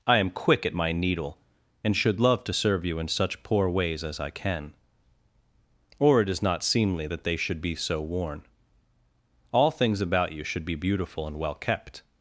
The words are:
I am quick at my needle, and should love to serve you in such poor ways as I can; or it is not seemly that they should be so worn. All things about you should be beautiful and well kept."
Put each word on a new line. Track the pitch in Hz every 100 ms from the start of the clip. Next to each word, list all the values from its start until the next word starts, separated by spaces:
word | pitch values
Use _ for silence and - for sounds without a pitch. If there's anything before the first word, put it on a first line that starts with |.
| -
I | 120
am | 95
quick | - - 139
at | 82
my | 82 82
needle, | 85 90 85 73 - _ _ _ _
and | 107
should | 104 117 101
love | 123 120
to | -
serve | 95 107 95 85
you | 82
in | 80
such | - 95 -
poor | - 107 92
ways | 90 87 78
as | 80 73
I | 71
can; | - 98 85 76 - _ _ _ _ _ _ _ _ _ _ _ _
or | 147 127
it | 98
is | 90
not | 98 85
seemly | - 117 104 87
that | 76 80
they | 85 85
should | - 82
be | 87
so | 80 - 80
worn. | 78 87 82 73 - _ _ _ _ _ _ _ _ _ _
All | 120 151
things | 156 120 101
about | 90 90 85
you | 78
should | 76 90
be | 80
beautiful | 80 90 98 87 - 76
and | 76
well | 78
kept." | 73 - 95 - - _ _